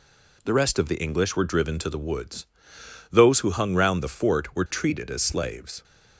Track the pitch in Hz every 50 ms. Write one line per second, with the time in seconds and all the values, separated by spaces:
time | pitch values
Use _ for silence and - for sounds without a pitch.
0 | _ _ _ _ _ _ _ _ _ 107 110 135 139 - - - 85 73 85 -
1 | 82 78 76 85 95 - - 98 95 85 - 85 80 73 80 80 - 80 78 76
2 | 73 80 78 65 58 55 - - - _ _ _ _ - - - - - - -
3 | - _ - 110 117 123 135 - - 104 90 113 107 104 92 92 95 95 95 87
4 | 69 - - - - 113 87 73 - - - 85 78 - - - - 151 113 -
5 | - - 67 62 - - - 90 71 58 53 60 - - - - _ _ _ _
6 | _ _ _